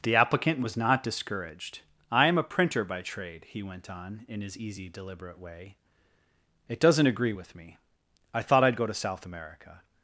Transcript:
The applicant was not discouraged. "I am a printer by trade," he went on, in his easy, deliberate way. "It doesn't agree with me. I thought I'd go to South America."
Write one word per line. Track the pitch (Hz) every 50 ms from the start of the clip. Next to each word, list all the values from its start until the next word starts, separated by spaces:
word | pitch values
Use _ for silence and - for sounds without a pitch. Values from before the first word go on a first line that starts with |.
| -
The | 113 113
applicant | 113 120 - - 143 - 160 160 131
was | 123 113 -
not | 117 113 113 131 127 -
discouraged. | 113 107 - - - 104 98 87 80 78 85 - - - - _ _ _ _ _ _
"I | 117 123 139
am | 160 175
a | 165 -
printer | - - - 180 - - 123 104
by | 87 92 90 90
trade," | - - 104 92 87 80 82 -
he | - - 110
went | 101 95 92 90 - -
on, | 95 90 90 95 104 107 110
in | - 113 101
his | 101 98 95
easy, | - 113 107 98 92 95 90
deliberate | - 104 95 95 95 87 92 90 85 82
way. | 90 87 85 85 92 104 101 _ _ _ _ _ _ _ _ _ _ _ _ _ _ _ _ _ _ -
"It | 117 -
doesn't | - 165 156 151 151
agree | 131 110 101 123 117
with | 107 95 87 - -
me. | 85 80 82 82 _ _ _ _ _ _ _ _ _ _ _ -
I | 117 110
thought | - 139 131 131
I'd | 131 120
go | 107 117
to | 107 101
South | - - 101 95 - -
America." | 90 90 82 80 78 80 _ - - 80 90 _ _ _ _